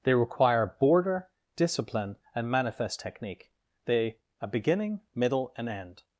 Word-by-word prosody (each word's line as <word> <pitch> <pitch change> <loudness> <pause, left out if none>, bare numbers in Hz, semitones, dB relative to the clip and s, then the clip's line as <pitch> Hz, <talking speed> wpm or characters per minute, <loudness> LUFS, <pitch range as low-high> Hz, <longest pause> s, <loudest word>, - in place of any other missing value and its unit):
They 130 - +5
require 120 -4 +3
border, 180 +6 +4 0.3
discipline, 115 - -1 0.2
and 120 0 -3
manifest 125 -3 -1
technique. - - -11 0.3
They 115 -2 +1 0.2
a - - -6
beginning, 185 - 0
middle 125 +1 0
and 115 0 -5
end. 95 -4 -10
125 Hz, 125 wpm, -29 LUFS, 115-160 Hz, 0.3 s, They